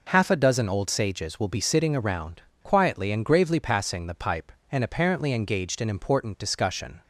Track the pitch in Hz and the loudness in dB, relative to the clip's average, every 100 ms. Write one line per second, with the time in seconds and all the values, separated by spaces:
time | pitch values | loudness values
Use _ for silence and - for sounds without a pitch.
0 | - 185 185 180 131 127 104 101 98 - | 2 2 4 4 4 4 0 -2 -2 -2
1 | 101 92 80 - 104 98 - 160 160 143 | -2 -2 -8 -4 -2 -2 0 2 2 0
2 | 107 90 80 85 - _ - 196 180 - | 0 -2 -6 -12 -20 _ 2 4 4 0
3 | 98 107 110 160 165 165 - 104 - 90 | -2 -2 4 4 4 0 0 0 0 -6
4 | 85 85 101 85 - - _ 139 117 - | -8 -6 -2 -4 -6 -20 _ -2 -2 0
5 | 175 180 147 120 101 101 90 - 113 101 | 0 0 0 -2 0 -2 -2 -4 -4 -4
6 | - 135 113 95 104 - 98 - 65 80 | 0 0 0 -8 -6 -2 -2 -2 -12 -14